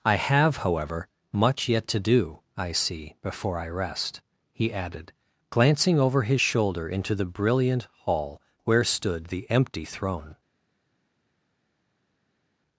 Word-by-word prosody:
I 105 Hz, -2 st, +5 dB
have, 140 Hz, +7 st, +4 dB
however, 85 Hz, -2 st, -3 dB, 0.2 s
much 120 Hz, +6 st, +2 dB
yet 115 Hz, -2 st, +1 dB
to 110 Hz, -, 0 dB
do, 100 Hz, -6 st, +2 dB, 0.2 s
I 90 Hz, -, -4 dB
see, 80 Hz, -2 st, -1 dB
before 90 Hz, -2 st, -5 dB
I 85 Hz, -, -7 dB
rest," 90 Hz, -1 st, -4 dB, 0.3 s
he 115 Hz, 0 st, -2 dB
added, 85 Hz, -5 st, -8 dB, 0.4 s
glancing 150 Hz, +7 st, +5 dB
over 135 Hz, 0 st, +3 dB
his 130 Hz, +3 st, +2 dB
shoulder 100 Hz, -9 st, +2 dB
into 95 Hz, +4 st, -3 dB
the 100 Hz, 0 st, -2 dB
brilliant 120 Hz, +7 st, +1 dB, 0.2 s
hall 70 Hz, -1 st, -3 dB, 0.2 s
where 115 Hz, +1 st, +4 dB
stood 85 Hz, -7 st, 0 dB
the 90 Hz, +2 st, -8 dB
empty 120 Hz, -10 st, +1 dB
throne. 80 Hz, -4 st, -7 dB
100 Hz, 125 wpm, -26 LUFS, 85-120 Hz, 0.4 s, I